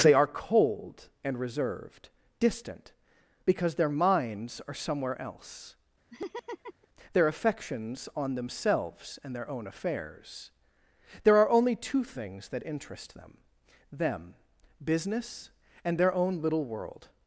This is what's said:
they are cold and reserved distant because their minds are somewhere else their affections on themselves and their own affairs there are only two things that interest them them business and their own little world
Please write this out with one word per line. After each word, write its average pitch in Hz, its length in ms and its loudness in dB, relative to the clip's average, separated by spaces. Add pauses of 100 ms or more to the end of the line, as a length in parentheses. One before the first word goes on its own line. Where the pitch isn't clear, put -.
they 151 120 10
are 143 140 6
cold 117 800 0 (140)
and 131 160 -4
reserved 123 680 -6 (300)
distant - 540 0 (520)
because 180 300 2
their 156 140 2
minds 143 760 0
are 135 60 -8
somewhere 139 480 -4
else - 540 -14 (1400)
their 170 140 4
affections 131 880 -4
on 135 200 -2
themselves 123 880 -2
and 131 120 -8
their 120 140 -8
own 123 160 -8
affairs - 880 -8 (720)
there 214 140 8
are 214 120 8
only 240 260 6
two - 280 -2
things - 460 -8
that - 160 -6
interest - 500 -10
them 85 220 -20 (540)
them 113 440 -4 (480)
business 170 680 -2 (360)
and 170 140 0
their 180 140 4
own 180 280 0
little 156 240 0
world 107 440 -8 (180)